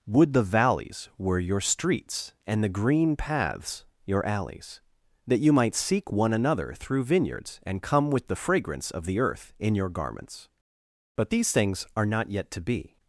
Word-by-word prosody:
Would 140 +7 +6
the 130 - +6
valleys 95 -5 +1
were 95 -1 0
your 95 +3 -1
streets, - - 0
and 110 +1 0
the 100 -3 -1
green 150 +9 +3
paths 150 0 -3 0.2
your 100 0 -1
alleys, 105 -2 -6 0.5
that 125 0 +3
you 150 0 +6
might 120 -6 +4
seek 190 0 0
one 110 +2 +2
another 135 +8 0
through 135 0 -2
vineyards, 175 +9 -1
and 95 0 -6
come 145 0 +3
with 130 -4 0
the - - -2
fragrance - - -1
of 95 - -8
the 95 +6 -2
earth 130 - -2
in 105 0 +1
your 95 -2 -1
garments. 85 - -9 0.7
But - - 0
these 230 0 +3
things 95 -3 +1
are 105 - +2
not 110 0 -1
yet 100 -1 -5
to 90 - -7
be. 120 +5 -4
110 Hz, 180 wpm, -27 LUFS, 100-145 Hz, 0.7 s, Would